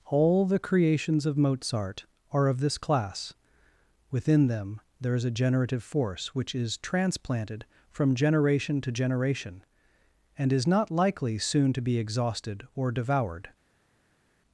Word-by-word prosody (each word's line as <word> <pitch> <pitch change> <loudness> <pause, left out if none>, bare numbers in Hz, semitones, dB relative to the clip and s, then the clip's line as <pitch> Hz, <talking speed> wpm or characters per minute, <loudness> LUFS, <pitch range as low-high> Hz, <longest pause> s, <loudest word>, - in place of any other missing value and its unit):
All 165 +7 +4
the 195 +1 +2
creations 160 -4 +2
of 150 -2 -1
Mozart 125 -9 -1 0.3
are 140 -1 +3
of 135 -2 +1
this 145 -1 0
class; 125 - -2 0.8
within 145 +3 +4
them 110 -2 -5 0.2
there 125 -2 -1
is 125 0 -1
a 125 - 0
generative 130 0 0
force 110 - -3
which 130 0 -4
is 115 -4 -2
transplanted 120 - -3 0.3
from 135 -4 +2
generation 145 0 +2
to 130 -1 -5
generation, 130 -5 -2 0.7
and 135 -2 0
is 135 -2 +2
not 205 +3 +3
likely 165 - 0
soon 135 +4 +2
to 130 - -4
be 120 -1 0
exhausted 110 0 -4
or 130 -2 -1
devoured." 120 -8 -2
130 Hz, 135 wpm, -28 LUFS, 120-150 Hz, 0.8 s, All